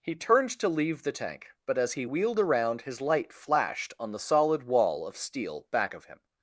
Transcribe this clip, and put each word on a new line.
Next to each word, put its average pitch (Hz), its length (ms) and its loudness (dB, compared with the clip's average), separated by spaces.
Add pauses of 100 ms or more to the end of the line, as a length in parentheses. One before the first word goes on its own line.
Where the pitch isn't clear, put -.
He 165 140 -8
turned 247 340 4 (100)
to 220 80 0
leave 156 360 -2
the 147 80 -2
tank, 85 380 -10 (180)
but 131 100 0
as 123 160 0
he 131 120 -4
wheeled 190 360 -2
around 120 440 2
his 123 180 -10
light 147 320 0
flashed - 680 -2
on 110 140 -8
the 107 60 -8
solid 151 440 2
wall 98 440 2
of 101 100 -12
steel 82 540 -8
back 104 220 0
of 82 120 -16
him. - 160 -20 (220)